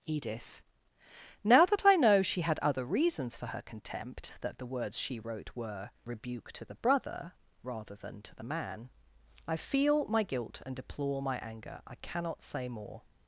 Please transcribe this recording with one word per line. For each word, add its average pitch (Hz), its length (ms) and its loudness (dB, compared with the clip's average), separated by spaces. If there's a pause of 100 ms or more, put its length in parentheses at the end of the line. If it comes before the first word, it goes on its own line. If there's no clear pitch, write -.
"Edith?" 123 540 -6 (800)
"Now 254 220 10
that 403 200 2
I 392 100 10
know 214 260 8
she - 200 0
had 156 180 0
other 135 260 0
reasons 180 500 0
for 120 120 -8
her 104 140 -6
contempt - 800 -8
that - 160 -4
the 127 80 -8
words 120 320 -4
she 123 220 -4
wrote 110 360 -8
were 107 360 -6 (140)
rebuke 120 480 -8
to - 120 -10
the 104 120 -12
brother - 560 0 (300)
rather 110 320 -6
than 98 280 -10
to - 120 -10
the - 80 -12
man, 117 460 -6 (580)
I 165 100 0
feel 285 500 2
my 220 160 2
guilt - 440 -4
and 131 100 -4
deplore 139 460 -2
my 131 160 0
anger. 110 480 -10
I - 100 -10
cannot - 460 -4
say 127 260 -2
more. 107 340 -8 (240)